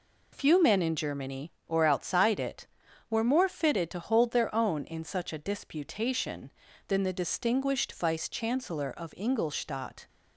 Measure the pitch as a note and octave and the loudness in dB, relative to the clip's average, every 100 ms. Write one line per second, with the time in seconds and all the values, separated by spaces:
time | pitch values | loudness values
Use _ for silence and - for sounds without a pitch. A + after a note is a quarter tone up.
0 | _ _ _ - C#4 F4+ D4+ G3 E3 D#3 | _ _ _ 0 4 6 6 6 2 0
1 | D3 C#3+ C3+ C3+ D3+ _ - E3 D#3+ C#3 | -2 -4 -6 -6 -8 _ -2 4 4 4
2 | - F3+ G#3+ F#3+ B2+ - - _ _ - | 2 2 2 2 -4 -6 -20 _ _ -20
3 | _ A3 A3+ D4+ F#4 - D#4 A3+ E3 F3+ | _ 0 4 4 2 2 0 2 -2 -6
4 | - A3+ A#3+ B3 A3+ A3 A3+ D#3 - D#3+ | 2 2 4 2 0 0 0 -2 -4 -8
5 | D#3+ F#3+ - D#3 F3 G3+ - D#3 C#3+ - | -4 -6 -6 -8 -6 -6 -6 -10 -8 -4
6 | A#3+ B3+ - F2 C#3 _ - - _ G3 | -4 -2 -6 -8 -12 _ -20 -20 _ 0
7 | F#3+ F#3 F3 - A#3 B3+ C4+ C4+ - - | 0 -2 -4 -2 0 0 0 -2 -4 -2
8 | E3 D#3+ - - A3+ B3+ - D#3 C#3 - | -2 -2 -6 -6 -4 -4 -4 -4 -4 -6
9 | D#3+ - A3 B3+ D#3 - - C#3 C3 - | -10 -4 -2 0 0 -4 -6 -6 -6 -12
10 | - _ _ | -20 _ _